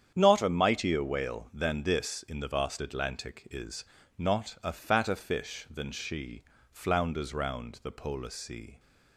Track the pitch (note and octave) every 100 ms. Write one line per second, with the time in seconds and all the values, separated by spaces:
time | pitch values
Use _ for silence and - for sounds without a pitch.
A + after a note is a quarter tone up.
0 | _ - G3 G3 G2+ F2 F#2+ A2+ F#2+ D#2
1 | C#2 C#2 B1+ A#1 A1 C#2+ D#2+ D2+ D2+ D#2+
2 | - - - D2+ C#2+ C#2+ C2+ - C#2 C2
3 | C2+ B1+ - - - C2+ A1 - - -
4 | _ - F2+ G#2 G#2+ - F2 - - A2+
5 | A2 F#2+ - D#2 - - - D2 C#2 -
6 | - D#2+ B1+ A#1 - _ _ - F#2+ F2
7 | E2+ D#2 C#2+ D#2 C#2 B1+ A#1+ - - -
8 | D2+ C2+ B1 - - A#1 A1+ C2+ _ _
9 | _